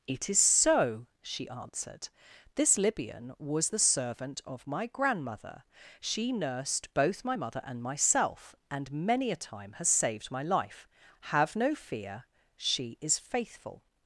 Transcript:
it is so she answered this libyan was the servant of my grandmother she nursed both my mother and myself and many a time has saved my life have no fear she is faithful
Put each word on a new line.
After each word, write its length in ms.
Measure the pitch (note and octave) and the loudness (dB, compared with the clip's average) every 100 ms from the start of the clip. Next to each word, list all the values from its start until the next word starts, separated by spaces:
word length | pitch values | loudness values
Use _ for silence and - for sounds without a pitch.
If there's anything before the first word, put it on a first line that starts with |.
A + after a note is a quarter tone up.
| - | -6
it 240 | C3 - | -6 2
is 80 | G3+ | 6
so 640 | - - D#4 D4+ C3+ A2 A#2+ _ | 6 6 6 6 4 0 -12 _
she 260 | - - B2+ | -10 -8 -8
answered 600 | B2 A2 - - - - _ - - - | -10 -10 -10 -10 -12 -14 _ -20 -20 -8
this 200 | - D4+ - | 2 4 6
libyan 560 | G3 - A2 - A#2+ - | 4 0 -10 -10 -14 -10
was 320 | C#3+ D3+ D#3+ | -4 0 0
the 180 | G#3+ - | 2 2
servant 540 | - B2 A2+ C3 C3+ - | 2 -2 -6 -8 -8 -10
of 200 | C3 - | -10 -6
my 200 | D3 A#3 | -6 -6
grandmother 800 | - C4+ G#3 B2+ G#2+ - - _ - - - | -2 0 0 -4 -8 -12 -16 _ -20 -20 -12
she 320 | - - A#3+ | -6 -4 -2
nursed 640 | A#3+ C#3+ B2+ C#3 - - | -2 -2 -4 -4 -6 -2
both 300 | - D3 G3+ | 2 2 2
my 120 | B3+ | -6
mother 280 | B3 A#2 C3+ | -4 -4 -6
and 180 | - B2 | -8 -8
myself 720 | B2 C#3+ - C4+ F3 - - - _ | -6 0 2 4 2 -2 -20 -20 _
and 220 | C#3 C3+ | -6 -4
many 380 | D3 F3+ B3 B3+ | -2 0 2 0
a 60 | F#3 | -4
time 360 | - G#2 G2+ - | -6 -12 -14 -2
has 80 | E3+ | 2
saved 420 | - B2+ G#2+ - | 4 2 -2 -8
my 120 | C3 | -6
life 440 | D3+ F#3 G2 - - _ - _ - | 0 0 0 -12 -20 _ -20 _ 0
have 240 | D3+ D#3 G#3+ | 2 4 2
no 180 | B3+ | 0
fear 520 | D4+ - A#2+ G2 G2+ - _ _ _ | -2 -6 -8 -6 -12 -14 _ _ _
she 400 | - - A#2+ - | -2 -2 -4 -8
is 180 | D#3 - | -2 -2
faithful 640 | - B3 A3 - A2 F#2 _ _ | 0 -4 -4 -10 -14 -14 _ _